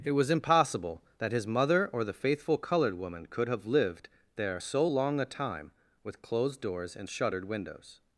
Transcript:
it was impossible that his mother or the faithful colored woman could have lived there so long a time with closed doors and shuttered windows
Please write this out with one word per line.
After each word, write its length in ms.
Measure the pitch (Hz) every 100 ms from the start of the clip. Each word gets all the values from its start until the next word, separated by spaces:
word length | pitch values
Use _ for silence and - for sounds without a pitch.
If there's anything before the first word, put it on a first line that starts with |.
it 80 | 143
was 200 | 143 135
impossible 720 | 160 160 165 151 107 87 82 _ _
that 140 | 110
his 160 | 120 104
mother 400 | 113 139 175 196
or 160 | 120
the 80 | 107
faithful 440 | - 135 147 - 151
colored 380 | - 175 123
woman 320 | 90 90 85 82
could 220 | - 117
have 180 | 117 107
lived 420 | 143 101 82 - _ _ -
there 240 | 101 90
so 280 | - 135
long 360 | 165 135 139 147
a 60 | 131
time 440 | - 135 82 76 _ _ _
with 200 | 104 -
closed 380 | - 117 135 135
doors 360 | 110 90 90 -
and 120 | 98
shuttered 380 | - 117 92 95
windows 540 | 107 82 69 - - _